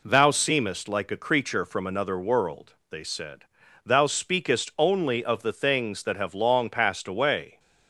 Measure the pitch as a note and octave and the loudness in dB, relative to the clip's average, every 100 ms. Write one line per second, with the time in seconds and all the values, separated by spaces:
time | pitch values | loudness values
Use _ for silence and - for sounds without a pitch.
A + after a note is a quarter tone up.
0 | - C3 D3 C#3 - D#3 G#2 F2+ - G2+ | 6 6 8 6 2 2 0 -4 -4 -4
1 | G2 G2 - D#3 - G2+ F2 G#2 F#2 F#2+ | -2 -8 0 0 0 -2 -2 -4 -4 -4
2 | G2 F#2 F#2+ B2 F2+ C#2+ - _ _ D#2+ | -2 -2 0 2 0 -6 -16 _ _ -12
3 | - - D#2 C2 _ _ - - G2 C3 | -10 -10 -10 -14 _ _ -20 -20 2 2
4 | D3 - - F#3 - A#2+ - - D#3+ G3 | 4 -2 -2 -2 0 -2 -2 0 2 2
5 | D3+ A#2 A#2 A2 A2+ - C#3+ C3+ A2+ G2 | 0 -2 -2 -2 -4 -2 0 0 -2 -6
6 | - G2+ F#2+ G2 A#2 B2+ A2+ A#2+ G#2+ F#2+ | -6 -4 -6 0 2 2 0 0 0 0
7 | - F#2+ C#3+ G#2 - _ _ _ | -8 -2 0 -2 -6 _ _ _